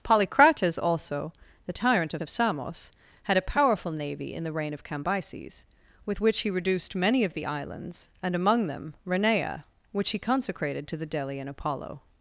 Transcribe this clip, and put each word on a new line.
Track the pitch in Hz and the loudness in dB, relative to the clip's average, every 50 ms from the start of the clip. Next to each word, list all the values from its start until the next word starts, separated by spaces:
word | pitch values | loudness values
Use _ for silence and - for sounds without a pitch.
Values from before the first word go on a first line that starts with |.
| _ | _
Polycrates | - 226 214 202 185 - - 285 320 311 - 196 175 160 - | 6 6 6 6 4 8 8 8 8 8 4 0 0 0 2
also, | - 170 170 160 - - 143 143 151 160 - _ - - - _ _ | 0 0 0 0 -2 -6 -6 -4 -6 -6 -10 _ -20 -20 -20 _ _
the | - 175 | -6 -4
tyrant | - - 247 247 185 165 151 - | 0 2 4 4 2 2 0 -4
of | 151 | -6
of | 165 - | -4 -4
Samos, | - - - 220 165 143 127 - 170 - - - _ _ _ - - _ _ | 0 0 0 0 0 -2 -6 -8 -8 -10 -12 -14 _ _ _ -20 -20 _ _
had | - 196 | 2 2
a | 185 185 - | 2 2 2
powerful | - - 294 262 220 - - 175 | 2 4 6 6 4 2 0 -6
navy | 156 151 147 143 143 147 143 135 - | -4 -4 -4 -4 -4 -6 -6 -6 -6
in | 165 165 | -6 -6
the | 160 151 | -4 -4
reign | 160 151 151 147 | -4 -4 -4 -6
of | 143 - | -8 -8
Cambyses, | - 160 143 143 175 196 196 - - - - - - - - - _ _ _ _ _ - - - | -8 -6 -4 -2 -2 -2 -2 -4 -6 -12 -12 -14 -14 -16 -18 -20 _ _ _ _ _ -20 -12 -6
with | - 202 - | -6 -2 2
which | 208 220 220 - | 2 2 2 2
he | - 214 | -2 0
reduced | 185 185 170 190 190 180 - - - | 0 0 0 0 0 0 -2 -4 -2
many | 190 180 202 254 269 220 | 0 2 4 4 4 2
of | 170 - | 0 -2
the | 160 151 | -4 -6
islands, | - 147 147 143 - 85 - - 165 175 - - _ _ _ - | -4 -4 -4 -6 -8 -8 -8 -10 -10 -10 -12 -16 _ _ _ -4
and | 185 180 | -2 0
among | 175 180 196 226 240 214 | 2 4 4 4 4 2
them | 156 135 - - 156 147 - _ | 0 -4 -6 -8 -12 -14 -14 _
Rhenea, | 185 180 185 208 220 226 185 143 - - - - _ _ _ _ _ | -2 0 2 2 2 2 2 0 -2 -6 -8 -12 _ _ _ _ _
which | - 202 202 - | -4 -4 -2 -2
he | - 202 | -4 -4
consecrated | - 226 254 269 247 - 175 - 160 143 139 139 147 | 0 0 0 0 0 -4 -4 -4 -4 -4 -4 -4 -6
to | - - | -6 -6
the | 151 160 | -6 -6
Delian | 151 - 151 139 135 139 135 135 139 | -4 -4 -4 -4 -4 -6 -6 -8 -8
Apollo. | 143 - - 151 139 127 - - - 139 _ _ _ _ | -10 -6 -4 -4 -4 -4 -6 -10 -12 -14 _ _ _ _